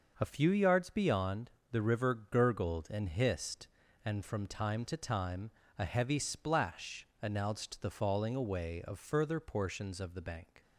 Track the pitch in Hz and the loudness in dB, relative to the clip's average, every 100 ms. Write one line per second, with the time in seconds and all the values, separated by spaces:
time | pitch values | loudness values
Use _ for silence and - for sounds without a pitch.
0 | _ - - - 151 208 196 180 175 - | _ -6 -6 2 4 6 6 4 2 0
1 | 185 101 95 101 123 _ _ 113 107 120 | 4 4 2 -2 -6 _ _ 2 4 4
2 | 127 113 107 123 123 110 87 82 - 104 | 2 0 2 4 4 4 0 0 -4 -4
3 | 101 82 127 82 - - - _ _ _ | -2 2 2 2 -4 -10 -16 _ _ _
4 | 107 104 - 107 101 - 107 110 117 165 | -4 -4 -2 -4 -4 -2 -2 -2 -4 -6
5 | - 107 90 90 110 _ _ - 95 120 | -2 -2 0 -4 -8 _ _ -6 -2 0
6 | 123 139 - - 151 160 92 - - - | 0 0 -2 -6 0 2 2 -4 -12 -12
7 | - _ 107 104 104 107 - - 104 - | -16 _ -2 0 0 -2 -8 -6 -8 -2
8 | 104 98 110 131 117 92 82 85 - 101 | 0 2 0 -2 -2 -2 -2 -6 -8 -10
9 | - 151 151 160 - 107 92 - 98 92 | -2 0 0 -2 -2 -2 -2 -2 -6 -6
10 | 92 92 85 82 - - _ | -6 -6 -8 -10 -12 -20 _